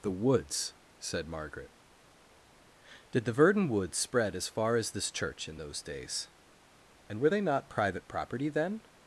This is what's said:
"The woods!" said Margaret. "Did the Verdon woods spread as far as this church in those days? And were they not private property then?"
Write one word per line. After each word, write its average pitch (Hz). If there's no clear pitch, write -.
"The 104
woods!" 113
said 82
Margaret. 78
"Did 117
the 117
Verdon 180
woods 101
spread 113
as -
far 113
as 113
this -
church -
in 78
those 73
days? -
And 107
were 147
they 202
not 147
private 98
property 120
then?" 170